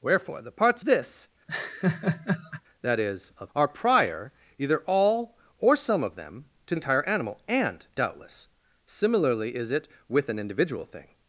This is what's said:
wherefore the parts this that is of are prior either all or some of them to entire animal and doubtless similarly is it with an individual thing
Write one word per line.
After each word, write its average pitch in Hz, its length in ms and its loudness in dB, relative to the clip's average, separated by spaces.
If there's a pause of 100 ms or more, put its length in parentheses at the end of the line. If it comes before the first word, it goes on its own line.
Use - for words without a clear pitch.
wherefore 156 400 -2
the 113 100 -16
parts 233 340 2
this 196 440 0 (1500)
that 120 180 0
is 101 380 -4
of 95 160 -16
are 147 140 2
prior 123 640 0 (260)
either 143 280 0
all 208 500 2 (220)
or 262 180 6
some 185 280 0
of 95 100 -4
them 92 320 -14 (200)
to 170 100 -2
entire 139 340 2
animal 131 400 -4
and 190 480 -2
doubtless 78 520 -4 (380)
similarly 127 720 0
is 120 160 -4
it 151 160 -2 (220)
with 139 200 2
an 107 100 -2
individual 104 460 -2
thing - 300 -18 (140)